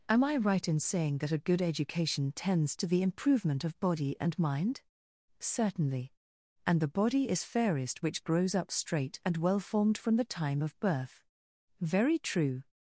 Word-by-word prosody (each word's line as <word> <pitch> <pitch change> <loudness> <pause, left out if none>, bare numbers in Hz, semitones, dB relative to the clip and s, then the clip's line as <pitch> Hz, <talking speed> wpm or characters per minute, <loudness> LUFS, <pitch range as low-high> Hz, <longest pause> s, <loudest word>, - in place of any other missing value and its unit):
Am 225 +4 +6
I 295 +2 +1
right 200 -7 +2
in 160 -3 +2
saying 155 -5 0
that 150 +1 -3
a 160 - +2
good 180 +4 +1
education 155 -3 -1
tends 165 -5 0
to 195 - -2
the 180 +1 +3
improvement 190 - +1
of 165 0 -5
body 155 -7 0
and 170 -2 -1
mind? 170 - 0 0.6
'Certainly.' 150 - -1 0.6
And 175 -2 +4
the 160 - +1
body 235 - +1
is 180 - +1
fairest 170 - -1
which 160 0 -2
grows 175 +2 +1
up 190 -4 -1
straight 140 -5 -2
and 175 -3 0
well 180 +4 +2
formed 210 +2 +1
from 225 -1 +2
the 250 - +1
time 145 -9 -2
of 155 -1 -5
birth. 135 - -2 0.6
'Very 205 - +2
true.' 140 - -1
175 Hz, 175 wpm, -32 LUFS, 150-200 Hz, 0.6 s, Am